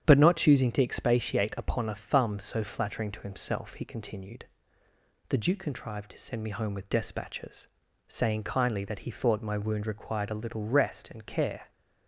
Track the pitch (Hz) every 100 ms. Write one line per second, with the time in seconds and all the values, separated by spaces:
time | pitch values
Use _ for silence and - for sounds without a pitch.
0 | - 139 151 175 - 139 127 123 123 -
1 | 123 120 - 120 104 - - - 110 104
2 | - 139 113 101 - 113 107 - 104 -
3 | 107 - 104 92 - 110 - - 120 117
4 | - 101 95 117 - _ _ _ _ _
5 | _ _ _ 127 104 - 156 127 117 104
6 | 101 - - 113 110 104 107 98 - 117
7 | - - - - - - - _ _ _
8 | _ - 117 107 104 135 127 104 101 104
9 | - - 123 107 107 104 107 107 107 107
10 | - 107 104 107 110 110 104 139 120 -
11 | - 113 - - 127 104 - _ _ _